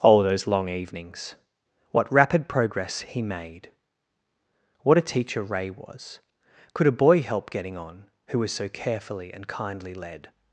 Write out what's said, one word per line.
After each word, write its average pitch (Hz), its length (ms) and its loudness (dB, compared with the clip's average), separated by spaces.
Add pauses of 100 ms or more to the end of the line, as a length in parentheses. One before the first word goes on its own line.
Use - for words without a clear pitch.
Oh, 107 200 10
those 95 240 0
long 98 200 0
evenings! 87 680 -10 (560)
What 117 200 0
rapid 139 360 4
progress 101 540 -2
he - 200 -8
made! 85 480 -10 (1120)
what 156 180 6
a - 20 6
teacher 123 420 -4
Ray 95 280 -6
was! - 500 -18 (540)
Could 160 120 2
a 139 60 8
boy 147 300 6
help 110 280 -6
getting 92 280 -8
on 85 280 -14 (220)
who 123 120 -2
was 110 120 -2
so 101 160 -6
carefully 98 640 -8
and 95 140 -14
kindly 98 480 -10
led? 85 360 -14 (240)